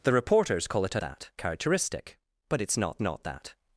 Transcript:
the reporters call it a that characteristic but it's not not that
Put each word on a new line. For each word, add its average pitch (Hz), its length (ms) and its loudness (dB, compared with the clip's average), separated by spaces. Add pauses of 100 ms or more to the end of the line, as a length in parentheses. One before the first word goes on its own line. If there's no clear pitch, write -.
the 127 100 4
reporters 123 540 4
call 95 200 0
it - 100 -4
a - 60 2
that - 340 -10
characteristic - 840 -4 (300)
but 147 120 0
it's - 160 -2
not 101 240 -2
not 92 240 -2
that 67 300 -10 (220)